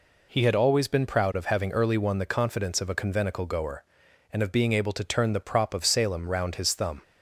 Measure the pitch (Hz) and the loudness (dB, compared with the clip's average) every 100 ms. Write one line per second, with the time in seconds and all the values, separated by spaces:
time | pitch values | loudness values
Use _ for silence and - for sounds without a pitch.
0 | _ _ _ 135 120 104 131 139 135 139 | _ _ _ 2 4 4 4 4 2 0
1 | 135 117 98 92 - 104 95 - 113 110 | 2 2 2 -2 0 -2 0 0 2 2
2 | 101 98 92 - 120 - 95 - 95 92 | 0 -2 -2 -2 -2 -2 -4 -4 -4 -2
3 | 104 98 101 92 90 85 78 - _ _ | -2 0 -2 -4 -4 -4 -4 -8 _ _
4 | _ _ _ 107 104 120 117 107 104 - | _ _ _ -4 0 2 2 2 0 -4
5 | 104 - 117 104 - 113 107 98 - 123 | -2 0 0 -2 0 0 0 -2 0 2
6 | 110 85 85 92 90 87 90 - 90 73 | 0 -2 -2 -2 -2 -2 -4 -2 -4 -6
7 | _ _ | _ _